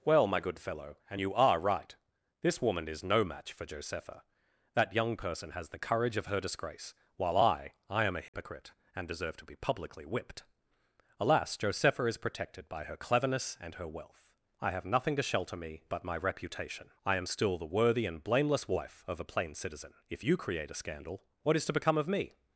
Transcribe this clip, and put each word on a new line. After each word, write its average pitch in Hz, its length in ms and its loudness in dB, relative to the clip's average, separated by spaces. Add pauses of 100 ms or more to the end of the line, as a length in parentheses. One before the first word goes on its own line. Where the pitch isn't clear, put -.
Well, 151 220 8
my 95 140 2
good 87 180 -2
fellow, 76 400 -8 (140)
and 98 100 -2
you 95 140 0
are 110 260 6
right. 90 340 0 (480)
This 170 200 0
woman 87 260 2
is 78 160 -8
no 101 220 4
match 87 280 -6
for - 140 -10
Josepha. - 560 -10 (540)
That 101 180 2
young 113 220 0
person 85 340 -6
has 82 200 -8
the - 100 -14
courage 117 360 0
of 101 120 -2
her 98 120 0
disgrace, 82 540 -8 (220)
while 87 200 0
I 82 360 6 (180)
I 107 140 2
am 95 120 2
a 78 60 -4
hypocrite, - 520 -12 (200)
and 90 140 -6
deserve 82 300 -4
to - 80 -20
be 87 100 -16
publicly - 500 -4
whipped. - 380 -6 (760)
Alas! 127 380 2
Josepha 123 480 2
is 113 100 0
protected - 520 -8
by 78 160 -8
her 78 120 -8
cleverness 131 640 0
and 85 140 -10
her 87 140 -8
wealth. - 480 -14 (260)
I 98 80 0
have 90 160 -4
nothing 127 300 0
to 135 80 0
shelter 95 320 -2
me 80 340 -10
but 85 140 -4
my 87 120 -4
reputation; 85 760 -4 (120)
I 98 120 4
am 90 100 0
still 92 320 2
the 82 80 -6
worthy 113 400 4
and 82 160 -6
blameless 139 460 2
wife 85 400 -2
of 87 120 -4
a 80 100 -8
plain 82 260 -2
citizen; 76 380 -10 (160)
if - 140 -8
you 160 140 4
create 80 340 -4
a - 100 -8
scandal, 78 420 -8 (200)
what 160 140 4
is 147 80 0
to - 80 -2
become 156 240 2
of 151 100 0
me? 185 280 -2 (220)